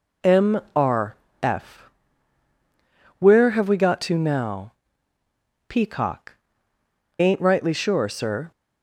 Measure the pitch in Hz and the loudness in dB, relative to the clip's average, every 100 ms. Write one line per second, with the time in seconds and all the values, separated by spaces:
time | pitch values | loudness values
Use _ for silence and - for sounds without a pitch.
0 | _ _ 185 185 208 214 - 151 135 120 | _ _ 2 4 2 -2 -4 -2 0 0
1 | 104 - _ _ 127 98 - - - _ | -4 -10 _ _ -4 -4 -10 -20 -20 _
2 | _ _ _ _ _ _ _ _ _ _ | _ _ _ _ _ _ _ _ _ _
3 | _ _ 190 220 240 220 196 202 185 - | _ _ 6 6 4 0 -2 0 0 0
4 | - 165 160 143 117 98 98 _ _ _ | -4 -2 0 -2 -4 -8 -12 _ _ _
5 | _ _ _ _ _ _ _ 240 220 - | _ _ _ _ _ _ _ -4 -4 -4
6 | 107 - - _ _ _ _ _ _ _ | -6 -6 -18 _ _ _ _ _ _ _
7 | _ - 180 190 185 190 165 156 - 185 | _ -2 0 2 0 0 -2 -4 -2 -2
8 | 104 - 113 107 165 _ _ _ | -4 -4 -6 -6 -10 _ _ _